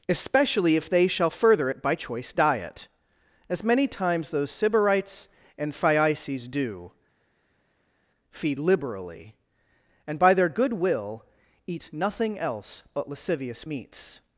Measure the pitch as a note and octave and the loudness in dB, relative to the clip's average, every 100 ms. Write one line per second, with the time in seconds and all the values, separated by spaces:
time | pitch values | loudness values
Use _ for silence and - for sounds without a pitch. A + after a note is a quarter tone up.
0 | - F3+ - C4 C#4 A3 F3 D#3 - F3+ | -2 -2 2 4 4 2 4 2 4 4
1 | F#3 - E3 - A3+ G3 C3 C3+ C#3 D#3+ | 4 2 0 4 4 4 2 -2 -2 -2
2 | - A#2+ B2 - D3+ B2 F2 - - _ | -4 -6 -4 2 2 2 -4 -12 -20 _
3 | _ _ _ _ _ F3+ G#3+ B3 C#4 - | _ _ _ _ _ -4 2 2 2 0
4 | F#3 E3+ D#3+ D3+ C#3+ - G#3+ G#3+ G#3 G3 | 0 0 -2 -4 -4 0 2 4 4 2
5 | F#3+ - - _ _ - D3+ C#3 E3 D3+ | -2 -12 -14 _ _ -8 -8 0 2 4
6 | D#3 D3 - C3 A#2+ C#3+ B2+ F#2 F2+ _ | 2 0 -4 -8 -6 -4 -4 -6 -14 _
7 | _ _ _ _ _ _ _ _ _ _ | _ _ _ _ _ _ _ _ _ _
8 | _ _ _ - D#3+ C3+ D#3+ F#3 C#3 G2 | _ _ _ -6 -4 0 2 2 0 -6
9 | F2+ E2 G2 _ _ _ _ _ _ _ | -10 -12 -18 _ _ _ _ _ _ _
10 | - D3+ F3+ F#3+ F3 C#3+ C4 G#3+ F#3 C3 | -10 4 6 6 2 2 0 2 0 0
11 | G2+ A2 _ _ _ _ - E3 - D3+ | -2 -10 _ _ _ _ -8 -8 -8 -4
12 | G3 - A3+ G#3 D#3 A2 - - _ C#3+ | -4 -2 -4 -2 -4 -4 -8 -14 _ -6
13 | - C#3+ - D#3 B2+ A#2 D#3 C#3 - - | -6 -8 -4 -2 -4 -8 -8 -10 -8 -12
14 | - - _ | -12 -14 _